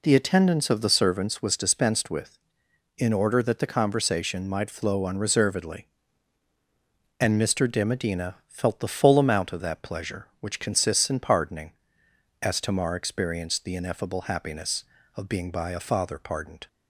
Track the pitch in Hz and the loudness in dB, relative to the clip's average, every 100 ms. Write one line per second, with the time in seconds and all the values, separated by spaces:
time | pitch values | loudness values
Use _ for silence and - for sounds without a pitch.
0 | 156 135 - 185 190 160 - 110 110 - | 8 6 6 4 6 2 0 0 2 4
1 | 98 92 101 - 104 - 98 - 117 110 | 4 2 -4 -4 -4 -2 0 2 2 0
2 | - 76 - _ _ _ _ _ _ - | -4 -6 -8 _ _ _ _ _ _ -2
3 | 120 107 107 123 113 113 - - 107 95 | 0 2 2 2 0 -2 0 0 0 0
4 | - 85 - 92 95 98 104 - 107 98 | -2 -2 -4 -6 -4 -4 -6 -4 -2 0
5 | 95 95 104 117 104 95 82 82 _ _ | -2 -2 0 2 2 0 -10 -14 _ _
6 | _ _ _ _ _ _ _ _ _ _ | _ _ _ _ _ _ _ _ _ _
7 | _ _ 117 107 110 - 123 113 104 127 | _ _ 2 4 2 2 0 2 0 -2
8 | 110 92 90 - _ - 117 - - - | -2 -4 -6 -10 _ -2 -2 0 -8 6
9 | 139 139 135 101 90 87 87 80 - 82 | 8 8 6 2 0 -6 -6 -6 -8 -8
10 | 80 95 - _ 104 - - 107 - 104 | -8 -12 -16 _ -10 -8 -4 0 2 0
11 | - 135 - 95 76 80 78 _ _ _ | 0 -2 2 2 2 -8 -12 _ _ _
12 | _ _ _ _ 104 - - 95 85 87 | _ _ _ _ -2 -2 -2 -2 -2 -4
13 | - - 87 85 82 - - 90 90 87 | -6 -4 -4 -4 -6 -6 -6 -6 -6 -6
14 | 92 92 - 87 80 78 - - _ _ | -6 -6 -4 -6 -6 -10 -8 -8 _ _
15 | _ - 98 98 87 87 85 87 - 107 | _ -12 -6 -6 -4 -6 -6 -8 -4 -2
16 | 90 73 - 78 73 82 - _ | -2 -8 -8 -8 -8 -18 -20 _